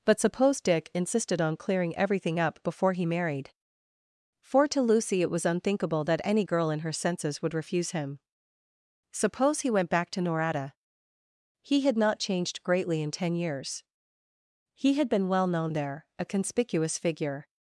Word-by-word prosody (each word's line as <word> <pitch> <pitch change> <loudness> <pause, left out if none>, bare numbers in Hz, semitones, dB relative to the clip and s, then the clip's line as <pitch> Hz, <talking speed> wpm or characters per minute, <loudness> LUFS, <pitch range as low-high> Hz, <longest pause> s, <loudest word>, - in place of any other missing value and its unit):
But 215 -1 +5
suppose 265 +5 +3
Dick 165 -5 +1
insisted 180 +1 0
on 160 -1 0
clearing 180 -3 -1
everything 190 -4 0
up 160 -3 0
before 190 +2 +1
he 180 -1 -2
married? 165 -5 -2 0.9
For 275 +3 +4
to 280 -1 +1
Lucy 220 -5 +3
it 165 - +2
was 170 +1 -2
unthinkable 175 -2 0
that 165 -1 +1
any 210 +1 +2
girl 170 -3 0
in 155 -1 -2
her 160 0 -5
senses 165 -2 -2
would 165 -1 -2
refuse 165 +2 -2
him. 145 -5 -6 0.9
Suppose 265 +8 +1
he 275 - -1
went 190 -7 +2
back 170 0 +1
to 190 - -3
Norada? 160 -5 -1 0.9
He 280 0 +2
had 275 -4 +2
not 215 -1 +3
changed 180 -4 -2
greatly 180 -3 +1
in 150 0 -4
ten 170 +1 -2
years. 160 -6 -4 0.9
He 275 0 +3
had 290 -2 +1
been 205 -5 +2
well 185 0 +2
known 165 -2 -1
there, 145 0 -5
a 180 - -4
conspicuous 195 -4 -1
figure. 150 -4 -4
175 Hz, 165 wpm, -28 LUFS, 160-205 Hz, 0.9 s, But